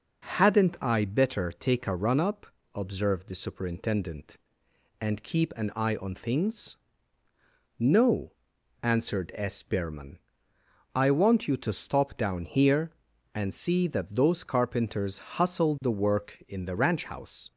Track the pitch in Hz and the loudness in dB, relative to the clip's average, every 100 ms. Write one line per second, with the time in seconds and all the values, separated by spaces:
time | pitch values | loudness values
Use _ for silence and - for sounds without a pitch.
0 | _ _ - - 202 202 185 - 131 113 | _ _ -10 4 6 6 4 2 0 2
1 | 101 110 131 - 87 - - 123 - 90 | 2 2 2 2 -4 -2 0 0 0 0
2 | 107 131 185 214 - _ _ 101 92 95 | 2 2 0 -4 -18 _ _ -8 -6 -2
3 | 101 95 95 95 - - 92 85 - 104 | 0 0 -4 -8 -8 -6 -6 -4 0 0
4 | 90 76 - - _ _ _ _ _ _ | -2 -8 -12 -20 _ _ _ _ _ _
5 | 107 104 - 165 160 - 107 110 110 110 | -4 -4 -2 0 0 -2 -4 -2 -2 -2
6 | 98 90 - 131 202 - - - _ _ | -4 -6 -2 0 0 -4 -10 -14 _ _
7 | _ _ _ _ _ _ _ _ 120 202 | _ _ _ _ _ _ _ _ 4 6
8 | 254 107 65 _ _ _ _ _ 120 117 | 4 2 -4 _ _ _ _ _ 0 2
9 | - 101 87 - 101 - - 98 82 76 | 0 -4 -4 -6 -4 -4 -2 -2 -2 -6
10 | 71 90 _ _ _ _ _ _ _ 131 | -12 -16 _ _ _ _ _ _ _ 0
11 | 135 143 208 233 - 127 - - - - | 2 4 4 4 2 -2 -2 -4 0 0
12 | - - 104 90 87 135 139 143 160 _ | 0 -2 -2 -2 -2 2 4 4 0 _
13 | _ _ _ - 196 - - 180 175 110 | _ _ _ -4 -4 -2 0 0 0 -2
14 | 92 107 147 175 - 123 123 123 113 107 | -2 2 2 2 -2 0 0 -2 -2 -2
15 | 101 - - - 180 - 160 147 131 104 | -4 -6 -10 -2 -2 2 0 2 -2 2
16 | 104 104 - - - 98 90 90 143 175 | 2 2 -2 -20 -10 -6 -4 0 0 0
17 | - 67 - - - | -4 -10 -10 -10 -10